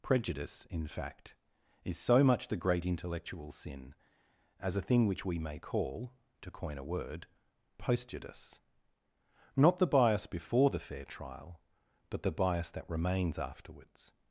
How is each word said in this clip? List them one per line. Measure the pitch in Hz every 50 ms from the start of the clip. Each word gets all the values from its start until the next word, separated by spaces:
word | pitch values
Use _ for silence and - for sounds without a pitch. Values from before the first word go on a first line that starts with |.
Prejudice, | - - 135 127 107 - 78 69 73 - - - -
in | - 95 82 80
fact, | 76 - - 73 71 - - _ - - _ _ _ _ _ _ _ _ _ _
is | - 85
so | - - - 120 131 143
much | 131 123 - -
the | - 110
great | 90 - 92 90 87 80
intellectual | 92 90 80 - 87 85 82 - - - 85 76 76
sin | - - - 82 69 67 65 67 69 _ _ _ _ _ _ _ _ _ _ _ _ _
as | - 95 87
a | 98
thing | 90 - 127 120 117
which | 101 92 - -
we | 92 87 85
may | 80 78 76 76
call, | - - - 110 82 67 67 85 123 120 _ _ _ _ _ _
to | - -
coin | - - 95 80 73
a | 69 67
word, | 76 87 87 62 64 76 85 - _ _ _ _ _ _ _ _ _ _
"postjudice," | - - - 120 120 - - - 71 - - - - - - - - _ _ _ _ _ _ _ _ _ _ _ _ _ _ _ _ - _ _
not | 135 139 170 180
the | - 185
bias | 143 139 135 120 117 107 101 -
before | - - 82 - - 117 123 139 135
the | 98 85
fair | - - 71 69 -
trial, | - - - 73 67 65 64 71 82 85 - _ _ _ _ _ _ _ _ _ _
but | - 92 -
the | 98
bias | 80 - 92 92 87 87 85 -
that | - 80 - -
remains | 80 80 85 90 92 95 92 82 73 -
afterwards. | 69 65 69 - - - 76 73 - _ _ - - - _ _ _ _